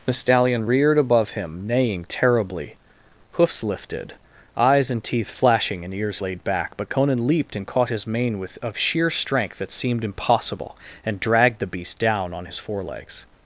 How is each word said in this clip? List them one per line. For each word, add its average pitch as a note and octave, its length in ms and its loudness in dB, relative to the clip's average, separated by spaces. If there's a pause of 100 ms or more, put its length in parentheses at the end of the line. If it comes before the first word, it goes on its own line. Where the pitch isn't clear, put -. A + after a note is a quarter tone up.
The B2+ 60 0
stallion B2 520 4
reared C#3+ 340 4
above A#2+ 340 2
him, F2 200 -6 (140)
neighing A2+ 420 0
terribly, G2 680 0 (560)
hoofs - 300 2
lifted, F2+ 520 -6 (420)
eyes C3 340 4
and A#2 140 -2
teeth A2+ 260 -2
flashing A2 540 2
and F#2 100 -8
ears G2+ 300 -4
laid F#2+ 240 -6
back, F#2 320 -2
but G#2 140 -6
Conan C3+ 360 2
leaped D3 300 0
and G2+ 100 -6
caught B2 220 0
his A2+ 180 -4
mane A2+ 300 -2
with F#2+ 240 -8
of A2+ 160 -6
sheer E3 320 0
strength A#2+ 480 -2
that - 160 -4
seemed A#2+ 320 0
impossible, - 720 -2 (260)
and G#2 160 -4
dragged A2+ 420 4
the G2+ 60 -2
beast F2+ 320 -8
down G2 360 0
on F2+ 100 -8
his - 140 -12
forelegs. F2+ 680 -8 (200)